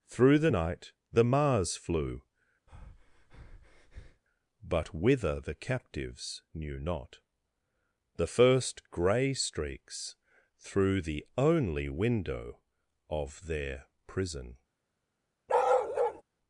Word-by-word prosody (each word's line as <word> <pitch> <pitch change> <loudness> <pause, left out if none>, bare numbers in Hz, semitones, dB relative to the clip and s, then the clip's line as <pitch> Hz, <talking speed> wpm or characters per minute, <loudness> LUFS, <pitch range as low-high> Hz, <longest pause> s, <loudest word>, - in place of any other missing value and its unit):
Through 135 +5 +6
the 165 +1 +4
night 85 - -1 0.2
the 115 0 +6
Mars 125 - +3
flew, 70 -8 -4 2.4
but - - -3
whither 100 - +2
the - - -8
captives 70 - -7
knew 75 -4 -8
not. 85 +5 -7 1.0
The 85 - -1
first 125 +7 +4
gray 125 +10 +2
streaks 75 - -5 0.4
through 95 -1 +1
the 75 -2 -6
only 125 - +3
window 95 - -3 0.5
of 75 +3 -6
their 70 -5 -6 0.2
prison. 70 -10 -6
85 Hz, 85 wpm, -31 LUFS, 75-125 Hz, 2.4 s, Through